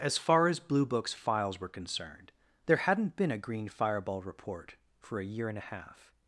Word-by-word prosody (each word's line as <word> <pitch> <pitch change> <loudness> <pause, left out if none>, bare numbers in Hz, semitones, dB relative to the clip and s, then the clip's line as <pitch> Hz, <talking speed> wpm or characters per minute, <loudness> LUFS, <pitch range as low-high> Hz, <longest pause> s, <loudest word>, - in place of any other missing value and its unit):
As 145 -2 +3
far 165 +1 +6
as 175 -2 +1
Blue 140 -5 +2
Book's 120 -3 -1
files 100 -4 -1
were 95 -1 -8
concerned, 90 -1 -7 0.3
there 160 0 +7
hadn't 190 0 +2
been 195 -4 +2
a 135 - -1
green 110 0 -6
fireball 100 -3 -2
report 95 - -11 0.2
for - - -7
a - - -5
year 110 +4 -5
and 105 -1 -6
a - - -7
half. - - -13
110 Hz, 200 wpm, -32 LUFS, 100-160 Hz, 0.3 s, there